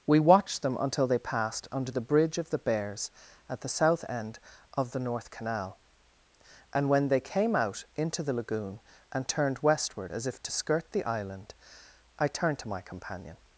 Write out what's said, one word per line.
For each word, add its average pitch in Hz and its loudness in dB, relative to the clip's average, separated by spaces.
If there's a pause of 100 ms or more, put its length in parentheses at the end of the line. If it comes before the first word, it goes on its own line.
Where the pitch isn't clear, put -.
We 151 8
watched 175 6
them 131 0
until 135 2
they 123 4
passed 110 -4
under 127 -4
the 123 -2
bridge 151 2
of 170 -6
the 156 -2
bears 104 -2 (360)
at 127 -8
the 135 -8
south 165 2
end 113 -8 (360)
of 127 0
the 135 -4
north 120 -4
canal, 110 -6 (960)
and 139 2
when 139 4
they 131 4
came 208 0
out 113 -2 (100)
into 160 -2
the 139 -2
lagoon 110 -4 (320)
and 135 -4
turned 139 0
westward 147 0
as 117 -4
if - -6
to - -10
skirt - -2
the 202 -2
island, 101 -6 (640)
I 147 2
turned 147 -2
to 113 -10
my 95 -4
companion. 90 -12 (180)